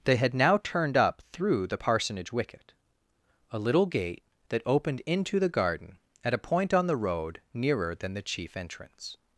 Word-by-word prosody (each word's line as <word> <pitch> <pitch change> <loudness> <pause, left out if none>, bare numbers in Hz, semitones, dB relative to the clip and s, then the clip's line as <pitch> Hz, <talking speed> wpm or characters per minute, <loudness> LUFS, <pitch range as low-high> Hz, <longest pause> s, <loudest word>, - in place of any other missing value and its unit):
They 130 - +5
had 125 0 +2
now 165 +10 +6
turned 165 -8 0
up - - +4
through 175 - 0
the - - -3
parsonage 110 -5 -1
wicket, - - -6 0.8
a 110 - -5
little 120 - +4
gate 85 - -4 0.3
that 115 - -2
opened 140 0 +1
into 190 +3 +1
the 190 -1 +3
garden 90 - -2 0.3
at 120 - 0
a 125 - +2
point 185 +3 0
on 180 -1 +5
the 160 -4 +1
road 85 -7 -4
nearer 120 -9 0
than 95 +3 -8
the 100 0 -7
chief 85 -1 -6
entrance. 90 -3 -11
125 Hz, 180 wpm, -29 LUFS, -, 0.8 s, now